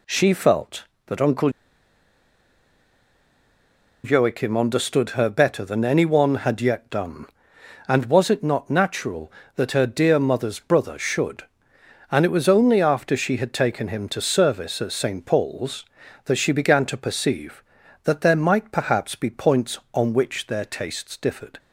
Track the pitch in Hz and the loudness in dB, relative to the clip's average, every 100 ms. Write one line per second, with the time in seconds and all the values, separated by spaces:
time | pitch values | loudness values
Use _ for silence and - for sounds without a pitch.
0 | - - 190 185 139 87 - - - _ | -6 2 2 4 4 2 -2 -16 -16 _
1 | _ 104 143 - 147 - _ _ _ _ | _ 0 0 2 0 -2 _ _ _ _
2 | _ _ _ _ _ _ _ _ _ _ | _ _ _ _ _ _ _ _ _ _
3 | _ _ _ _ _ _ _ _ _ _ | _ _ _ _ _ _ _ _ _ _
4 | - 139 120 - 113 113 117 117 - 143 | 0 2 2 0 -2 0 0 0 0 0
5 | 117 131 113 101 139 - 95 107 120 151 | 0 -2 -2 2 0 0 -6 -2 0 2
6 | 165 156 143 135 135 107 120 113 _ 104 | 2 2 2 0 -2 -2 -2 -2 _ -8
7 | 90 76 73 _ _ _ - - - 131 | -8 -12 -20 _ _ _ -20 -18 -2 0
8 | 117 165 185 214 151 143 - 151 190 - | 4 2 4 0 0 -2 0 0 0 -4
9 | 123 85 78 - - - - 139 127 113 | -8 -10 -12 -20 -12 -4 -2 0 0 0
10 | 160 156 135 123 113 98 _ 170 - 73 | 2 2 2 0 -2 -8 _ 0 0 -8
11 | - - 95 - - _ _ _ _ - | -6 -4 -4 -6 -20 _ _ _ _ -20
12 | - 139 170 175 165 196 247 220 160 131 | -2 2 2 2 4 4 6 4 2 0
13 | - 131 - 127 127 - 127 - 107 107 | -2 -4 -2 -4 -4 0 -2 -2 -6 -6
14 | 101 - - - 165 101 82 - 98 - | -6 -6 -2 2 2 0 -8 -8 -8 -4
15 | 113 95 - 156 73 71 127 - - _ | -6 -6 0 0 0 -6 -8 -10 -16 _
16 | - - - 127 - 143 143 143 131 131 | -20 -14 -4 -2 0 0 2 2 2 -6
17 | 117 - 147 120 73 - _ _ - _ | -6 -4 -4 -4 -10 -20 _ _ -20 _
18 | - 151 170 160 160 208 - - - 110 | -4 2 2 2 2 0 0 -6 0 -2
19 | - - 120 - 160 131 117 - _ 131 | -2 -6 -6 0 2 2 0 -10 _ -2
20 | 117 113 127 - - 107 101 - 90 - | 0 0 -2 -6 -8 -8 -8 -8 -8 -8
21 | - - 135 - - - _ | -14 -6 -6 -6 -18 -20 _